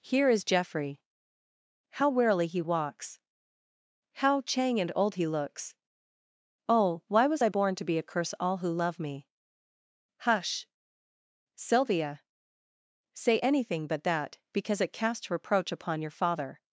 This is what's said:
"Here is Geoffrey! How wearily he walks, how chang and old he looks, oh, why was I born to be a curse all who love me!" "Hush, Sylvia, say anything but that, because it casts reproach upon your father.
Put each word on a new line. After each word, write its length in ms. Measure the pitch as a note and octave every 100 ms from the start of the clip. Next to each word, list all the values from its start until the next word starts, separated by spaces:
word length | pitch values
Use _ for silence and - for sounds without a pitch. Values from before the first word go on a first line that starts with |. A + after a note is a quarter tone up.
"Here 280 | - C4 C#4
is 140 | A3
Geoffrey! 580 | - F3+ F3+ D#3+ C#3+ C#3+ _ _ _ _ _ _ _ _ _
How 180 | - C#4+
wearily 380 | B3 A#3 F#3 E3+
he 140 | F3+
walks, 580 | D#3+ E3+ D3+ - - - _ _ _ _ _ _ _ _ _
how 280 | - C4+ C#4
chang 380 | C4 B3+ B3+ A#3
and 120 | F3
old 200 | - G#3
he 120 | F3+ D#3+
looks, 480 | D#3 C#3+ - - _ _ _ _ _ _ _ _ _ -
oh, 360 | A3+ F#3+ E3+ _
why 200 | G#3 C#4
was 160 | D#4
I 80 | A3+
born 280 | G3+ G3 F#3
to 80 |
be 120 | E3 D#3+
a 60 |
curse 300 | - F3+ E3 -
all 200 | F3+ F#3+
who 100 | F3
love 300 | E3+ E3+ E3+
me!" 280 | D3+ C#3 _ _ _ _ _ _ _ _ _ _
"Hush, 480 | - G#3+ - - - _ _ _ _ _ _ _ _
Sylvia, 680 | - - A#3+ C4+ F3+ D3 D3 _ _ _ _ _ _ _ _ _
say 260 | - - A3+
anything 460 | C4 C#4+ A#3 E3 D3+
but 180 | D3+
that, 340 | F3+ E3 D3 - _
because 280 | G3 - G3+
it 120 | G3+
casts 380 | - A3+ A#3 -
reproach 400 | E3+ - G3 F3
upon 300 | F3 - D#3
your 100 | D#3
father. 500 | - F3 E3+ C3+ C3+ _